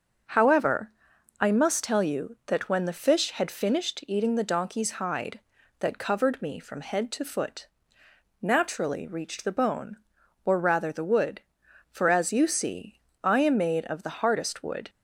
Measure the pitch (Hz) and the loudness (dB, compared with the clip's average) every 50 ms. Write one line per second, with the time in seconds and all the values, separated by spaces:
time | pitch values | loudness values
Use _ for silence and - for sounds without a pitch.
0 | _ _ _ _ _ - - 226 220 262 311 302 233 143 131 - 214 - _ _ | _ _ _ _ _ 0 2 4 6 6 6 6 4 2 0 0 -4 -10 _ _
1 | _ _ _ _ _ _ _ _ 208 208 208 226 294 330 - - - - 233 208 | _ _ _ _ _ _ _ _ 2 2 4 4 4 2 2 -2 -2 0 0 2
2 | 190 156 143 135 - - 233 _ _ - 185 - - - 190 185 180 175 170 - | 2 0 -2 -4 -6 -8 -12 _ _ -2 -2 -2 0 0 0 0 0 -2 -4 0
3 | - 269 302 330 - - - - 185 170 - - - 202 247 311 - - - - | 4 4 4 4 2 -4 -2 -2 -4 -4 -2 -2 0 2 2 0 0 -4 -10 -10
4 | - - 196 208 214 226 233 233 214 208 175 170 185 190 - 226 220 220 - - | -8 -4 -2 0 0 2 0 0 0 0 0 -2 -2 -2 -4 -4 -4 -4 -4 -4
5 | 190 180 160 123 117 - - - _ _ _ _ _ _ _ _ - - - _ | -4 -4 -4 -4 -6 -8 -10 -14 _ _ _ _ _ _ _ _ -4 -4 -4 _
6 | - - 202 202 254 269 262 - - 151 - - - - - 143 143 - - 196 | -2 -2 0 2 2 0 0 -2 -8 -8 -8 -10 -12 -12 -12 -12 -10 -4 -2 -2
7 | 226 240 - - 285 - - 190 147 - _ - - _ _ _ _ _ _ _ | -2 -4 -6 -8 -8 -4 -2 -4 -4 -4 _ -16 -20 _ _ _ _ _ _ _
8 | - - _ _ _ _ _ _ - 180 233 302 349 339 - - 180 147 143 - | -20 -20 _ _ _ _ _ _ 0 2 2 2 2 -2 -4 -4 -2 -2 -2 -4
9 | - - - 165 160 - - - - 202 190 - 254 220 - - - - - _ | -6 -8 -8 -8 -8 -8 -10 -6 -6 -4 0 0 0 0 0 -4 -8 -12 -16 _
10 | _ _ _ _ _ _ _ _ _ 190 190 180 170 180 165 170 160 156 151 - | _ _ _ _ _ _ _ _ _ 0 2 2 4 2 2 2 0 -4 -4 -6
11 | 160 175 233 226 156 151 - - _ _ _ _ _ _ - - _ _ _ - | 0 2 2 2 2 0 -4 -14 _ _ _ _ _ _ -20 -20 _ _ _ 2
12 | 190 165 175 180 170 - 214 240 311 320 - - - 123 90 90 - 208 _ _ | 4 4 4 4 2 2 2 2 2 2 0 -4 -4 -4 -6 -8 -12 -16 _ _
13 | _ _ _ _ - 185 202 254 294 302 269 214 175 165 165 160 - - 151 160 | _ _ _ _ 0 2 2 4 4 4 4 4 2 2 0 -2 -2 -4 -8 -6
14 | - 160 - - - 233 226 - - - - - - - - - - - _ _ | -6 -10 -6 0 2 2 2 2 -2 -6 -8 -6 -8 -8 -8 -8 -10 -12 _ _